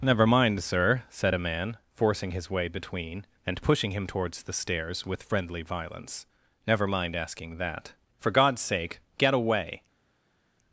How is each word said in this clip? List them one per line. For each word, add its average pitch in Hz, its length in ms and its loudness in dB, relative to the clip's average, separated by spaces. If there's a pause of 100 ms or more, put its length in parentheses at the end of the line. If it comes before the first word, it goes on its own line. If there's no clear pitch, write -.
'Never 117 220 6
mind, 113 380 4
sir,' 95 460 2
said 95 260 0
a 90 40 0
man, 87 380 -4 (180)
forcing 101 380 0
his 90 180 -6
way 90 200 -2
between 87 560 -8 (200)
and 92 160 -4
pushing 143 300 2
him 95 160 -4
towards 90 360 -4
the 90 100 -8
stairs 85 520 -4
with 92 180 -6
friendly 87 380 -2
violence, - 640 -8 (400)
'never 104 220 2
mind 87 280 -2
asking 82 420 -8
that. 85 340 -6 (260)
For 107 140 -2
God's 135 300 4
sake, 87 380 -2 (180)
get 135 160 4
away. 113 480 0 (920)